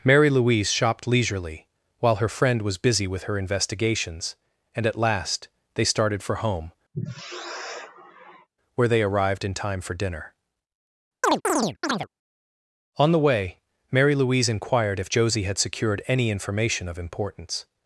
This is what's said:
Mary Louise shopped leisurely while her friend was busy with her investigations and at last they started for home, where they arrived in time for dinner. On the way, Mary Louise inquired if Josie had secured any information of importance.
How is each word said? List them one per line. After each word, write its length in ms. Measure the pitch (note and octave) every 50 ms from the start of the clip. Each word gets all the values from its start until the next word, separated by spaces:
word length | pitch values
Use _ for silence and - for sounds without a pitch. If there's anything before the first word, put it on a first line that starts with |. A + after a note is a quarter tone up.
| -
Mary 280 | C3 C#3 D3 D3+ D3
Louise 400 | C#3 C3 A#2+ B2 A#2+ G#2+ G2+ -
shopped 340 | - - B2+ A2+ A2+ - -
leisurely 600 | A#2+ A#2+ B2 A#2 - G2+ F#2+ F2 D#2+ D#2+ D#2 _ _ _ _ _ _ _ _
while 160 | - A#2 A2+
her 140 | F#2+ A2+ G#2
friend 340 | - - C#3+ C3 A#2+ A#2 G#2
was 160 | G#2 F#2+ -
busy 260 | - B2+ A2+ G2+ G2+
with 180 | F#2 F#2 F2+ -
her 140 | - G#2
investigations 960 | G2+ F#2+ F2+ G2+ F#2+ - - - F#2+ A2 A2+ A2+ - - F2 E2 E2 - - - _ _ _ _ _ _ _ _
and 120 | A#2 A2
at 100 | A2+ -
last 500 | G#2+ A2+ A2+ G#2+ F#2+ D2 - - - - _ _ _ _ _ _
they 80 | - A2+
started 400 | - - - A2 G#2+ G#2 G2 -
for 120 | - G#2+
home, 360 | - - A2 G2 E2 D#2+ E2 _ _ _ _ _ - - D3+ A#2+ D3+ - - - - - - - - - - - - - - - - - - - - - - - - _ _ _ _ _ _ _
where 140 | - B2 A2+
they 140 | A#2 A2+
arrived 420 | G#2+ G2 G2 G2+ G2 G2 G2 F#2+ -
in 100 | G2+ F#2
time 260 | - - G#2 G2 F#2
for 140 | - - F#2
dinner. 400 | F2 G2+ F#2 E2+ D2+ - - _ _ _ _ _ _ _ _ _ _ _ _ _ _ _ _ _ _ - G#4 - - _ - E4+ C#4+ A#3 E3+ G#2 _ - D#4 C4 F3 - - _ _ _ _ _ _ _ _ _ _ _ _ _ _ _ _ _
On 140 | - C#3+ D#3+
the 80 | E3+ D#3+
way, 380 | D3 D3 B2+ G#2 F#2+ F2 - _ _ _ _ _ _ _
Mary 240 | - B2+ C#3 D3 D3
Louise 340 | C#3 C3+ B2 C3 B2+ A#2 A2+
inquired 500 | A2+ G2 - - C3 A#2+ A2+ G#2 G2 F#2
if 120 | F#2 -
Josie 340 | - A#2+ A#2 A#2 A2 A2+ F#2+
had 160 | G2 G2 -
secured 440 | - G2 - - A#2+ A2 G2+ G2 -
any 220 | - C3 C3 B2 A2
information 580 | G#2 G2 - - G2+ G#2 A2+ A2+ - - -
of 120 | F2+ E2 F2
importance. 680 | F2 E2+ - - G#2 G2 - - E2 - - - - _ _ _ _